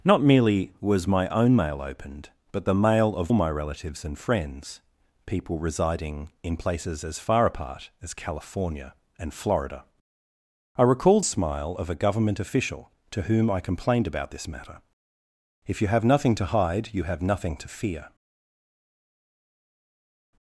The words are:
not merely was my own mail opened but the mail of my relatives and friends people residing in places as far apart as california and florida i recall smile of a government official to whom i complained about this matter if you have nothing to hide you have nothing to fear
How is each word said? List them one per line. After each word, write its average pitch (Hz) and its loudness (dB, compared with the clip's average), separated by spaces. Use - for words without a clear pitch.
not 185 6
merely 120 6
was 95 2
my 92 4
own 120 4
mail 76 2
opened 69 -12
but 98 -6
the 95 2
mail 110 4
of 87 0
my 90 2
relatives 73 -8
and 73 -8
friends 73 -4
people 85 -4
residing 78 -4
in 85 -2
places 85 -4
as 80 -10
far 113 2
apart 65 -8
as - -14
california 76 -8
and 76 -8
florida 69 -2
i 127 4
recall 131 6
smile 78 -2
of 87 -6
a 85 -6
government 104 2
official 107 -4
to 98 -4
whom 110 2
i 95 0
complained 113 0
about 73 -6
this - -12
matter 76 -14
if - -4
you 107 2
have 107 2
nothing 123 4
to 95 -4
hide 101 0
you 95 -4
have 87 -2
nothing 90 -2
to - -16
fear 85 -8